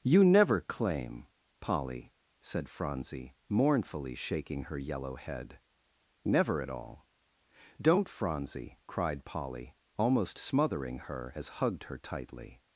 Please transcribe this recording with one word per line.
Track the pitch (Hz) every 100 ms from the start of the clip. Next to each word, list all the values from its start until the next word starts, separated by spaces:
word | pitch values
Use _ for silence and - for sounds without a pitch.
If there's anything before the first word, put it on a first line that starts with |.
"You | - 180
never | 185 196 185 98
claim, | - - 107 76 60 58 - _ _ _
Polly," | - 82 67 62 57 _ _ _
said | - 87 71
Phronsie, | - 78 69 65 69 64 - _
mournfully | 104 143 139 - 78 67
shaking | 62 - 85 - 71
her | 69 73
yellow | 69 69 67
head, | 64 - 65 60 - _ _ _ _ _ _
"never | 101 135 147 80
at | 67
all." | 64 57 57 _ _ _ _ _ - - -
"Don't, | 156 185 196
Phronsie," | - 95 76 69 - 60 - -
cried | - 85 71
Polly, | - 82 69 62 64 _ _ -
almost | 113 127 90 -
smothering | - 135 151 85 65 64
her | - 67 62
as | 73 69
hugged | - 127 73
her | - 65
tightly. | - 71 62 60 53 58 _